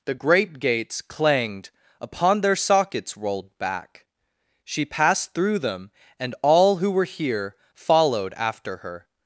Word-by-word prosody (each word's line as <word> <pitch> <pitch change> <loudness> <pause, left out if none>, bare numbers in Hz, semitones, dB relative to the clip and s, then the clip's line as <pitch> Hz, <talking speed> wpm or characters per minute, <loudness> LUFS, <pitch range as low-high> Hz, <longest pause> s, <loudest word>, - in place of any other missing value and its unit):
The 135 - -4
great 165 +4 +2
gates 115 -2 -1
clanged 120 -11 -1 0.3
upon 190 +4 +1
their 200 -1 +3
sockets 195 - +1
rolled 100 -2 -7
back. - - -7 0.6
She 150 - -4
passed 155 +6 +1
through 200 +4 0
them, 95 - -6 0.3
and 125 -2 -6
all 180 +7 +6
who 195 +3 -1
were 190 -1 +1
here 125 - -5 0.2
followed 155 - +2
after 110 -4 -5
her. 85 0 -13
150 Hz, 135 wpm, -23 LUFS, -, 0.6 s, all